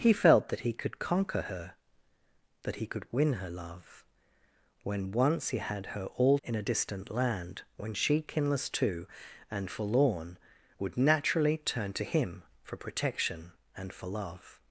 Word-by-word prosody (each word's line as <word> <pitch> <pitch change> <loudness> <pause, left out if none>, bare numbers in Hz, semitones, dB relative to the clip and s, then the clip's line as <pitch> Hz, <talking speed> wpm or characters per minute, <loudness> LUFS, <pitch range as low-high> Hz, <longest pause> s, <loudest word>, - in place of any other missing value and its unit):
He 230 -1 +8
felt 175 -5 +7
that - - -3
he 120 -1 0
could - - -5
conquer 185 +2 0
her, 90 -2 -8 0.9
that - - -4
he - - -4
could - - -6
win 145 +4 +3
her 95 -6 -6
love, 85 0 -12 0.8
when 100 -1 -3
once 130 +9 +3
he 125 - -1
had 100 -2 -4
her 100 -2 -5
all 135 +3 +6
in 120 - -5
a 110 - -1
distant 100 -1 -1
land, 105 -7 -2 0.2
when 110 +2 -6
she 150 +9 +3
kinless 145 -3 0
too 85 -3 0 0.4
and 100 -3 -4
forlorn 105 - +1 0.4
would 95 -2 -4
naturally 150 +3 +4
turn 115 -9 -2
to - - -1
him - - -1 0.2
for - - -9
protection 85 +1 -2 0.3
and 95 -1 -8
for - - -11
love. 95 -2 -8
105 Hz, 160 wpm, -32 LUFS, 95-140 Hz, 0.9 s, He